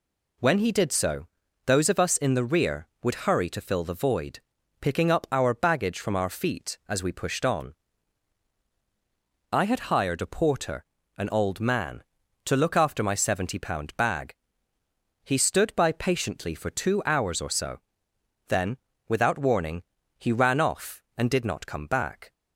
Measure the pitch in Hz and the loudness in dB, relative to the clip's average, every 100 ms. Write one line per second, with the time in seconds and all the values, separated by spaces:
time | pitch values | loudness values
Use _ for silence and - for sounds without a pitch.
0 | _ _ _ _ 123 196 226 208 180 - | _ _ _ _ 2 4 2 2 2 2
1 | 82 71 78 _ _ _ - 135 156 190 | 0 -2 -8 _ _ _ 2 4 4 2
2 | 180 - 139 127 120 170 98 73 - _ | 2 2 2 2 2 2 2 -2 -10 _
3 | 120 - - 160 90 - - 92 85 85 | -2 0 0 2 0 -4 -2 -2 -2 -2
4 | 139 101 71 - _ _ _ _ 147 135 | 0 0 -4 -14 _ _ _ _ -2 2
5 | 165 165 - 135 127 117 175 156 98 - | 2 2 0 2 2 2 2 2 -2 -4
6 | - 95 92 - 185 95 - - - 101 | -2 -2 -2 -2 -4 -4 -8 -12 -6 -4
7 | 90 - 90 - 131 92 65 - _ _ | -4 -4 -8 -2 -2 -2 -6 -16 _ _
8 | _ _ _ _ _ _ _ _ _ _ | _ _ _ _ _ _ _ _ _ _
9 | _ _ _ _ _ 135 196 254 - 147 | _ _ _ _ _ 0 0 -2 0 0
10 | 95 85 92 - 160 131 - 67 _ _ | 2 -2 -6 0 0 0 -4 -10 _ _
11 | _ - 101 107 101 92 113 123 78 62 | _ -8 -2 0 0 0 -2 0 -4 -10
12 | _ _ _ _ - 135 165 175 156 - | _ _ _ _ -2 0 2 2 2 2
13 | 104 98 - 98 92 92 - 80 76 - | -2 0 0 0 -2 -6 -6 -6 -6 -2
14 | 117 82 67 _ _ _ _ _ _ _ | -2 -2 -8 _ _ _ _ _ _ _
15 | _ _ - 135 - 185 214 - 170 160 | _ _ -2 0 2 2 2 4 2 2
16 | - 180 - 85 85 80 85 - 185 202 | -2 0 -2 -6 -8 -6 -6 -2 0 0
17 | - 151 101 80 71 - 69 62 _ _ | 0 0 0 -4 -4 -4 -6 -10 _ _
18 | _ _ _ _ _ 98 92 127 _ _ | _ _ _ _ _ 0 0 -6 _ _
19 | _ 110 120 - 139 107 80 87 - _ | _ 2 2 2 2 2 0 -8 -12 _
20 | _ _ 123 113 127 131 147 71 - - | _ _ -2 2 4 4 0 -2 -12 -16
21 | _ - 120 131 117 78 - 76 76 131 | _ -4 0 0 -2 -6 -8 -10 -4 -2
22 | 78 - - _ _ | -2 -8 -20 _ _